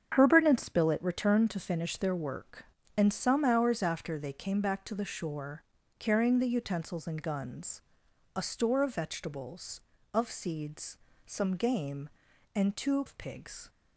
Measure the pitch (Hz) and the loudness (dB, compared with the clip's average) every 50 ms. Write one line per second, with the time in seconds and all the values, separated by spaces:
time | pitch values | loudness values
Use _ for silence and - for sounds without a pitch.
0 | _ _ - - 269 254 320 330 311 311 277 - - - _ 175 160 160 156 - | _ _ 6 6 8 10 8 8 8 8 4 4 2 0 _ 4 4 4 2 2
1 | - 180 180 - - 208 202 220 226 214 - 196 - - 175 165 170 175 - - | -2 -4 -4 0 2 2 4 4 4 2 0 -6 -4 -2 -2 -2 -2 -4 -4 -2
2 | 202 190 185 175 156 139 127 - - _ - - - - _ _ _ _ _ - | -2 -2 0 0 -2 -4 -6 -6 -10 _ -20 -20 -20 -20 _ _ _ _ _ 4
3 | 208 208 - - - 247 262 294 294 254 233 233 233 240 233 226 196 170 165 - | 4 4 4 2 2 2 2 4 4 4 4 4 2 2 0 0 0 -2 -2 -2
4 | - - 160 147 147 139 139 - - 196 196 202 196 202 190 196 _ - 214 185 | -4 -6 -6 -4 -6 -8 -8 -8 -6 -2 -2 0 0 -2 -4 -4 _ -10 -6 -6
5 | 202 - - - 170 156 147 147 139 143 147 151 _ _ _ _ _ _ _ _ | -6 -6 -6 -8 -6 -6 -6 -6 -8 -8 -10 -14 _ _ _ _ _ _ _ _
6 | - 220 214 220 233 247 254 247 254 247 240 240 233 - 190 165 160 - 180 165 | 0 2 4 4 4 4 4 2 2 2 0 -2 -2 -2 -4 -4 -4 -4 -8 -6
7 | - 170 160 156 - 160 151 143 131 127 127 139 - - - - _ _ _ _ | -4 -4 -6 -4 -2 -4 -4 -4 -6 -8 -10 -10 -10 -12 -12 -14 _ _ _ _
8 | _ _ _ _ _ _ _ 196 - - - - 240 220 254 269 277 269 233 - | _ _ _ _ _ _ _ -6 -6 -6 -2 -2 0 2 2 2 2 0 0 -6
9 | 156 - - - - 160 143 139 127 120 151 - - - - - _ _ _ _ | -6 -6 -8 -8 -8 -8 -8 -8 -10 -10 -12 -12 -14 -14 -14 -16 _ _ _ _
10 | _ _ - 214 240 - - - - 180 160 156 151 147 151 - - - - _ | _ _ -2 -2 -2 -2 -8 -8 -6 -6 -4 -4 -6 -8 -8 -12 -14 -16 -16 _
11 | _ _ _ _ _ - - - 202 190 185 175 - 247 262 196 143 - 185 175 | _ _ _ _ _ -16 -4 -2 -2 -2 0 0 0 0 0 0 -2 -4 -6 -8
12 | 147 147 _ _ _ _ _ _ _ _ _ 208 196 202 202 - - 277 277 277 | -10 -12 _ _ _ _ _ _ _ _ _ 0 0 0 0 -2 -2 0 0 0
13 | 277 - - - - 139 - - - - - - - - _ _ _ _ _ | -2 -6 -12 -12 -10 -10 -10 -10 -14 -16 -16 -16 -18 -20 _ _ _ _ _